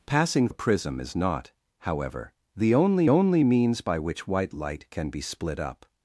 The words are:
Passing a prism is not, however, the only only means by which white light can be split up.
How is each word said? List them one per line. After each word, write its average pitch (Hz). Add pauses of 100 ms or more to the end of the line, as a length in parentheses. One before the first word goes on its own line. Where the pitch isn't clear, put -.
Passing 147
a -
prism 76
is 64
not, 85 (280)
however, 67 (220)
the 110
only 180
only 175
means 120
by 85
which 80
white 95
light 73
can 78
be 73
split 78
up. 69 (180)